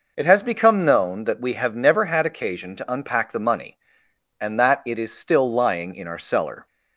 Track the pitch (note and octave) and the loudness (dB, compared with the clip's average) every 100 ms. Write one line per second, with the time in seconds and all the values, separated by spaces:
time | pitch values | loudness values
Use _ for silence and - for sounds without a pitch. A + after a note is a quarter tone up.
0 | _ - D3 G3+ A#3+ A3 A3+ G3+ E3 A#2+ | _ -4 4 4 4 4 4 4 4 4
1 | F#2 F#2+ A2 A2 B2 A2+ B2 A2 C3+ G3+ | 2 -4 -4 -2 -4 -2 -4 2 2 2
2 | F#3+ E3 D#3+ - A2+ F2+ F#2 G2 - B2+ | 0 -2 -2 -4 -6 -6 -10 -10 -6 -6
3 | C#3 B2 A2+ A2+ A2 G2+ C2 _ _ _ | -2 -4 -2 -2 0 -2 -6 _ _ _
4 | _ _ _ _ G#2+ A2 B2 C3 B2 A2+ | _ _ _ _ -4 2 2 2 -2 -6
5 | A2+ - - D#3 B2+ A#2 A#2+ F2 F2 F#2 | -6 -8 2 2 4 2 0 0 -6 -10
6 | E2+ E2+ - A#2 D2+ A1 _ _ _ | -10 -8 -2 -2 -2 -8 _ _ _